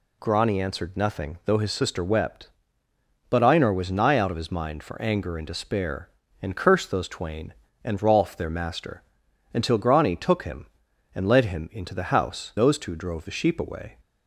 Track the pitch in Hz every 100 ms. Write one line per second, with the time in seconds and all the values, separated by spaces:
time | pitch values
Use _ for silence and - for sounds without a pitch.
0 | _ _ - 107 113 98 95 - 90 95
1 | 104 - 76 85 - 107 107 - 135 -
2 | 87 107 82 - - _ _ _ _ _
3 | _ _ _ 123 120 165 120 92 90 95
4 | 123 139 95 82 80 87 78 76 - -
5 | 110 104 90 82 78 80 - 104 87 67
6 | - _ _ _ 98 92 185 185 - 95
7 | 87 - 82 78 82 - _ _ 120 101
8 | 107 107 90 - 85 82 85 - - -
9 | _ _ _ _ _ 120 110 113 123 147
10 | 127 85 - 175 - 65 - _ _ _
11 | _ - 95 127 110 82 80 110 87 92
12 | - 127 62 - - - 127 147 - 82
13 | 87 82 - - 165 170 - - - _
14 | _ _